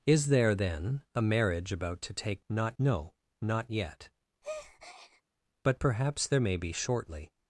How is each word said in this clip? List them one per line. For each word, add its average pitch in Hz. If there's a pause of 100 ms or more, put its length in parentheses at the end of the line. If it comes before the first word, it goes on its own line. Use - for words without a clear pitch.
"Is 147
there, 120
then, 95 (100)
a 120
marriage 107
about 87
to -
take -
not?" 110
"No, 110 (260)
not 110
yet; 104 (1500)
but 131
perhaps 135
there 139
may 98
be 85
shortly." 82 (200)